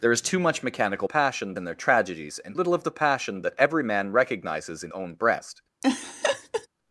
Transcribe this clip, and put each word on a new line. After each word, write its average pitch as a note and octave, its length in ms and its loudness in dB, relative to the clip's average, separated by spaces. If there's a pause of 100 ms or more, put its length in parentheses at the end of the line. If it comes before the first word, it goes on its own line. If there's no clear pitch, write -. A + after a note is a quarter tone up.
There A#2 100 4
is A#2 100 2
too - 180 0
much E3+ 240 0
mechanical G2+ 440 -2
passion B2 500 0
in F#2+ 80 -8
their E2+ 140 -6
tragedies F2+ 640 2
and - 180 -10
little F3 220 2
of E3+ 100 0
the D#3+ 80 -2
passion B2 500 0
that F2 160 -2
every D3 240 4
man G2+ 300 -2
recognizes F2 720 -2
in E2 80 -12
own F2 240 -8
breast. G2 480 0 (1300)